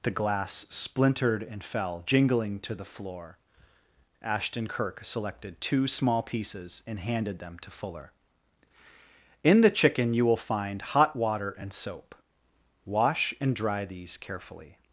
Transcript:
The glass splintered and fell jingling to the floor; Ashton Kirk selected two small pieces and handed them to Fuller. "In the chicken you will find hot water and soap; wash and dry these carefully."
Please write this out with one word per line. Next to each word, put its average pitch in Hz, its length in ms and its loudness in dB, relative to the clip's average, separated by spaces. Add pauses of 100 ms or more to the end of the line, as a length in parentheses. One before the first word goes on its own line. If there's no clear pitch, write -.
The 120 80 0
glass 101 580 -2
splintered 127 720 2
and 107 200 -12
fell 90 420 -4
jingling 120 560 4
to - 120 -8
the 95 120 -8
floor; 90 520 -12 (880)
Ashton 110 440 -2
Kirk 104 400 -4
selected 101 560 -6
two 135 260 2
small 117 360 2
pieces 101 640 -6
and 110 120 -6
handed 104 400 -2
them 87 240 -12
to - 80 -16
Fuller. 82 420 -10 (1300)
"In 196 180 8
the 220 100 8
chicken 127 420 4
you 120 120 4
will 117 120 6
find 101 460 -2
hot - 340 4
water 107 420 0
and 98 140 -6
soap; - 420 -8 (680)
wash 110 560 2
and 135 140 2
dry 101 300 -2
these 90 320 -6
carefully." 85 640 -12 (140)